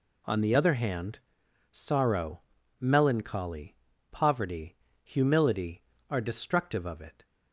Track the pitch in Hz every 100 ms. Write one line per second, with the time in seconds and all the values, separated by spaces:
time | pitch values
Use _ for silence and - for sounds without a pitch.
0 | _ _ - 107 107 120 170 131 113 87
1 | 92 - _ _ _ _ _ - - 143
2 | 127 98 80 78 _ _ _ _ 127 143
3 | 147 117 104 101 90 80 76 _ _ _
4 | _ - 151 127 92 85 80 _ _ _
5 | _ 139 135 156 147 95 85 82 _ _
6 | _ 139 104 - - 175 - 101 87 80
7 | 78 _ _ _ _